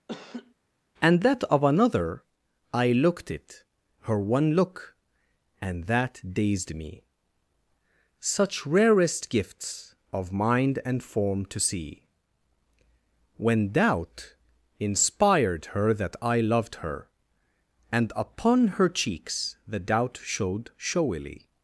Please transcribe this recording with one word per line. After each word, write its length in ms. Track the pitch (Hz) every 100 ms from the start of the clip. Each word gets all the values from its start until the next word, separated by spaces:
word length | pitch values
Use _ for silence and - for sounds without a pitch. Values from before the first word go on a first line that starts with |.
| - - - 240 _ _ _ _ _ _
And 200 | 160 170
that 240 | 240 277
of 180 | - 147
another, 600 | 143 156 240 107 82 90 _ _ _ _ _
'I 200 | 120 123
looked 380 | 123 165 170 -
it 320 | 73 _ - _ _ _ _
her 180 | - 104
one 340 | 101 127 156
look 400 | 165 185 - - _ _ _ _ _ _ _
and 240 | 95 87 85
that 340 | 117 127 - 92
dazed 420 | 92 104 101 -
me 280 | 80 78 - _ _ _ _ _ _ _ _ _ _ _ _
Such 440 | - - 196 -
rarest 640 | 139 175 226 208 170 - -
gifts 680 | 113 92 - - - - _ _
of 180 | 101 92
mind 480 | 98 110 120 135 131
and 180 | 127 127
form 440 | - 110 101 98 98
to 120 | 107
see, 480 | - 92 76 - _ _ _ _ _ _ _ _ _ _ _ _ _ -
When 360 | 110 113 101
doubt 640 | 123 226 101 82 - - _ _ _ _ _
inspired 880 | 104 98 - _ 202 180 104 85 -
her 260 | 101 107
that 200 | 104 90 -
I 160 | 120 117
loved 380 | 110 117 110 -
her, 320 | 82 71 - _ _ _ _ _ _ _ _
and 220 | 117 110
Upon 540 | - 107 - 226 247 226 175
her 100 | 180
cheeks 680 | - 113 87 - - - - -
the 140 | 104
doubt 400 | 92 110 127 -
showed 480 | - - 95 101 120 _
showily.' 720 | - 175 143 80 71 71 _ _